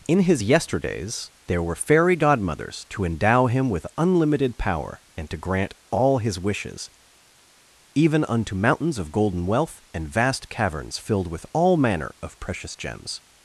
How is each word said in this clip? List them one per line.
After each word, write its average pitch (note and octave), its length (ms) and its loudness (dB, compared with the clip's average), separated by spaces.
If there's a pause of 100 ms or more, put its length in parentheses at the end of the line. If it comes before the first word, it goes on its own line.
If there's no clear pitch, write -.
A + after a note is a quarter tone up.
In F3+ 140 4
his E3 220 4
Yesterdays, F#2+ 880 -2 (160)
there - 140 0
were - 140 -2
fairy E3+ 400 4
Godmothers C3+ 720 0
to - 140 -4
endow G#2 440 4
him C3 220 2
with - 160 -2 (120)
unlimited D3+ 600 2
power D#2 440 -4 (160)
and D#2+ 120 -10
to E2+ 80 -8
grant F#2 380 -2 (160)
all C3 280 2
his G#2 200 -2
wishes, F#2 500 -6 (1040)
even D#3 300 4
unto A2 300 -2
mountains C3 420 0
of D#2+ 140 -6
golden F2+ 340 0
wealth A#2+ 380 -2 (100)
and D#2+ 160 -6
vast A#2 400 -2
caverns D#2 500 -4
filled G2 280 -2
with E2 260 -8
all F3+ 240 4
manner G#2 440 0
of - 180 -14
precious - 360 -10
gems. G#1 460 -12 (240)